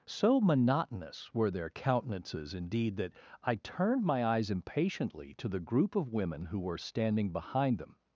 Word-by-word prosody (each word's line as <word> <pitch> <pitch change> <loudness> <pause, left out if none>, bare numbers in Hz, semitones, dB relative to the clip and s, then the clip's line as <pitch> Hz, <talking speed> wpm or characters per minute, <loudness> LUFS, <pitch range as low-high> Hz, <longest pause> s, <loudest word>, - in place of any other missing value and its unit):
So 255 +6 +5
monotonous 130 - +2
were 110 -3 +2
their 85 -4 -4
countenances, 95 - -2
indeed, 105 +4 -2
that 90 - -3 0.3
I 125 - +2
turned 195 - 0
my 135 - +2
eyes 110 -2 +2
impatiently 100 - -2
to - - -5
the 95 -3 -3
group 125 - +1
of 165 - 0
women 90 -7 -2
who 100 +5 -4
were 90 -2 -4
standing 110 +2 0
behind 120 +9 0
them. 80 - -14
110 Hz, 160 wpm, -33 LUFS, 90-130 Hz, 0.3 s, So